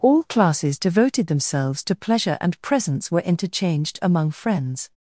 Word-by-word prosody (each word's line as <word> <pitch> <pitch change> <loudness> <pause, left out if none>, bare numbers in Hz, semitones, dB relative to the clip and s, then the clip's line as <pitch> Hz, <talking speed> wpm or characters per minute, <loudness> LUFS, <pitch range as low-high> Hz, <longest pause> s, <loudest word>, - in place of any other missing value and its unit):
All 290 +6 +6
classes 160 - +1
devoted 225 +4 +2
themselves 140 -2 -1
to 195 - 0
pleasure, 220 -5 0
and 175 0 -2
presents 205 - -1
were 170 - +3
interchanged 175 -3 -2
among 165 -5 +2
friends. 145 - -4
175 Hz, 140 wpm, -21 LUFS, 150-215 Hz, -, All